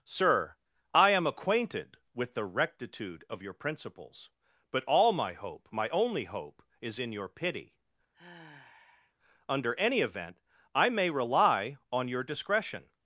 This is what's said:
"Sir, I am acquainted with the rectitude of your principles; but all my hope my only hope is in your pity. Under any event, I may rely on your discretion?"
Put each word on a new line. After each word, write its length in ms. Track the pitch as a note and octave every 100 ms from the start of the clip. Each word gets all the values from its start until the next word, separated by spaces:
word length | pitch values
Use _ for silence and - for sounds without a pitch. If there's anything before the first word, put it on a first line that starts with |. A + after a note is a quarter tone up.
"Sir, 500 | - - F#3 A#2 D#2 - _ _ _
I 160 | D#3+ G3
am 160 | G3 D#3+
acquainted 680 | - F#3 A3+ A#3+ F#2+ - - _
with 180 | A#2+ B2
the 100 | -
rectitude 800 | G2+ F#2 E3 _ B2 - G2+ E2 -
of 140 | A2
your 100 | G2
principles; 760 | F#2 D3 D#3 - - B1 - - _ _ _ _
but 120 | B2+
all 280 | - D#3 A#3
my 200 | F3 G2+
hope 360 | E2+ G2+ D2+ _
my 200 | A2 A2
only 340 | E3+ A#3+ F#3
hope 400 | F2+ G2+ D2+ _ _ _
is 160 | A#2+ G#2+
in 140 | A#2+
your 180 | G#2 F#2+
pity. 480 | - F3 A2+ C2 _ _ _ _ _ F3 F3 D#3+ C#3+ - - - _ _ _ _ _ -
Under 260 | C3+ A#2+ A#2+
any 260 | G#3+ C4
event, 400 | B2 G2 E2+ - _ _ _
I 160 | C3+ G#3
may 180 | A3 F3+
rely 680 | C#3 A#2 C#3+ G3+ A2 A2 C#3+ _
on 160 | B2 B2+
your 160 | B2
discretion?" 680 | A#2+ D3 - G#3 - G2 - _